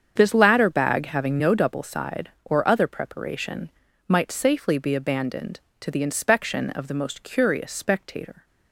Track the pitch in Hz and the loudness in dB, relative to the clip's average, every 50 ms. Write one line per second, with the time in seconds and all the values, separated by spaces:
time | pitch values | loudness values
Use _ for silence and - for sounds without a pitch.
0 | _ _ _ - 208 202 - 220 208 202 226 247 233 185 - 143 131 131 123 131 | _ _ _ 4 4 6 6 6 6 8 8 6 4 4 2 2 2 2 2 0
1 | - - 156 139 135 135 139 143 147 165 220 208 185 131 - - - - - 76 | -2 -4 -4 -2 -2 0 0 2 2 2 4 2 2 0 -2 -6 -12 -8 -8 -6
2 | - - - - 170 - _ _ _ - 151 147 - - 226 220 180 - - - | -6 -6 -8 -10 -10 -12 _ _ _ 0 2 2 4 4 4 2 2 -2 -2 -8
3 | 147 _ - - - - 127 - - - - - 170 160 _ _ _ _ _ _ | -10 _ -8 -10 -8 -8 -6 -8 -8 -8 -8 -10 -10 -12 _ _ _ _ _ _
4 | _ - 180 180 - - - - - 269 294 285 - - 156 139 - 143 139 135 | _ 0 0 0 0 -2 -6 0 0 0 0 2 0 -2 -2 0 0 -2 -2 -2
5 | 135 147 135 135 131 127 - - - - - - _ _ _ _ - - 143 143 | -2 -2 -2 -2 -2 -4 -6 -8 -10 -12 -14 -16 _ _ _ _ -10 -6 -4 -2
6 | 143 143 - - - - 220 226 - - - 135 131 139 - - 135 131 135 143 | -2 -2 -4 -2 2 2 2 2 2 -6 -6 -6 -6 -6 -6 -8 -8 -6 -4 -4
7 | 143 135 - - _ - - - 254 214 147 - - - - - - - 196 190 | -4 -6 -8 -12 _ -6 0 0 2 2 0 -2 -4 -10 -12 -6 -2 -2 -2 -2
8 | _ - - - - - - - _ _ _ _ _ _ | _ -12 -12 -12 -12 -12 -16 -20 _ _ _ _ _ _